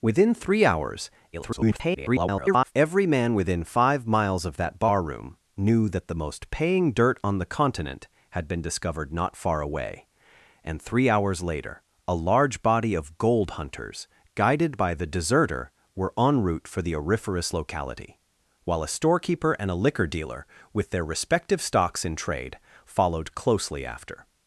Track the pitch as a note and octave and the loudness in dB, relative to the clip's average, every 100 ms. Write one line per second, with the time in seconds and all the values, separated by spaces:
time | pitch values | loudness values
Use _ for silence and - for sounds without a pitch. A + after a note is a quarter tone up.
0 | A2+ A2+ G#3+ A#3 - G#3+ F3+ E2 C2 - | 2 4 4 4 0 4 4 4 -2 -8
1 | - _ _ E2+ - - A2+ - E3 F3+ | -14 _ _ -12 -8 0 2 2 -2 -4
2 | - B2+ F2+ G2 - F#3 - C3 D#3 F#3 | 0 0 2 0 2 2 2 2 4 4
3 | F#3+ C#3 A#2 A2 F2+ F2 D#2+ A#2+ B2+ C#3+ | 4 4 4 2 2 0 0 2 2 2
4 | A2+ A2 G2+ F#2 F2 - E2+ - G#2+ G2+ | 2 2 2 0 -2 -4 -6 0 2 2
5 | D#2+ A#1 A#1 - _ - G2+ A2+ G#2+ F#2 | 0 -6 -12 -18 _ -2 2 4 2 -2
6 | - E2 D2+ - - - D#3+ F#3 E3+ A2+ | -4 -4 -4 -8 -10 -4 0 2 2 4
7 | A#2+ - G2+ G2 F2 - C#3 - D2 C2+ | 2 2 -2 -2 -4 0 0 0 -8 -10
8 | - _ _ F2+ D2+ E2+ E2 - F2 D#2+ | -18 _ _ -8 -4 -4 -4 -4 -6 -6
9 | D2 E2 F2+ - F#2 D#2 D2 D2+ A1 G1+ | -6 -4 -4 -4 -2 -2 -2 -6 -6 -10
10 | _ _ _ - _ _ - D#2 - A#2+ | _ _ _ -20 _ _ -10 -10 -2 2
11 | C3 G#2+ G2+ F2 F2 D2+ - - _ _ | 4 4 2 -2 -4 -4 -8 -16 _ _
12 | - F2 E2+ A#2 C#3+ A2+ A2+ A2+ A2+ F2 | -4 -2 2 4 4 2 2 2 2 -2
13 | D2+ - A2 A#2+ F2+ - D2 - G#1+ - | -4 -2 2 2 0 -4 -10 -10 -12 -14
14 | - _ _ - G#2 D3 E3 A#2+ F#2 E2 | -18 _ _ 0 2 2 0 0 -2 0
15 | E2+ F2 D#2+ C3+ C#3 C2+ B1+ _ _ - | -2 -2 2 2 2 -2 -8 _ _ -4
16 | F#2+ - B2+ C#3+ F#2 E2 - - F2 D#2 | -4 2 2 4 2 -2 -4 -4 -2 -2
17 | D2+ A2 - F2+ - F2 D#2 D#2 C2+ - | 0 0 0 -4 -2 -4 -4 -8 -8 -10
18 | - _ _ _ _ _ - E2 D#2 - | -16 _ _ _ _ _ -4 -2 -2 0
19 | D#3 F3 - E3+ D#3+ - G2 F2 B2+ - | 2 2 0 -2 0 0 -2 0 0 0
20 | E2+ D#2+ C#2+ B1+ - - - G#2+ - F#2 | -2 -2 -6 -10 -14 -20 -6 -4 -2 -2
21 | D#2 D#2+ - E3+ - F#3+ - G#2+ F2 - | -2 -4 -2 -2 0 -2 0 0 0 -2
22 | F2 D#2 - C#2+ C2 - _ - _ - | -6 -4 -4 -6 -8 -14 _ -20 _ 0
23 | F2+ E2 D#2 - - G#2+ - D2 B1 A1+ | 2 0 -6 -4 0 0 -2 -8 -8 -12
24 | - - - _ | -14 -18 -20 _